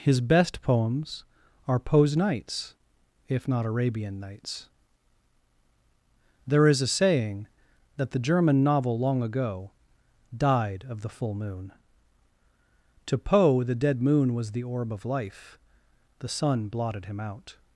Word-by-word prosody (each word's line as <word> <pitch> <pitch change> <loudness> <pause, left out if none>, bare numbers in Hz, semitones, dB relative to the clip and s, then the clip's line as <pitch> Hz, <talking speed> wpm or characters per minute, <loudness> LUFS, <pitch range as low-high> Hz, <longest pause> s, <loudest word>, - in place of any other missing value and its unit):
His 140 -3 +4
best 165 +8 +3
poems 125 +4 -1 0.4
are 130 - +2
Poe's 145 +3 +4
Nights, 200 +4 -2 0.6
if 130 0 -3
not 120 -4 -1
Arabian 110 -4 -3
Nights. 100 +1 -11 1.8
"There 150 +2 +6
is 145 -3 +5
a 130 - 0
saying 110 - +1 0.5
that 135 -4 -3
the 135 - -3
German 150 +1 +4
novel 140 -5 +2
long 130 +1 0
ago 110 -5 -4 0.7
died 115 -7 0
of 115 -3 -10
the 115 - -8
full 110 -2 -7
moon. 95 -2 -9 1.3
To 135 - -1
Poe 155 - +4
the 125 0 -2
dead 140 0 0
moon 135 -2 +3
was 115 -3 -5
the 120 - -5
orb 125 -2 -6
of 105 -1 -9
life. 125 -6 -7 0.6
The 125 - -10
sun 130 -8 -1
blotted 110 -3 -6
him 105 0 -10
out." 105 -2 -11
125 Hz, 135 wpm, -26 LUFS, 110-140 Hz, 1.8 s, There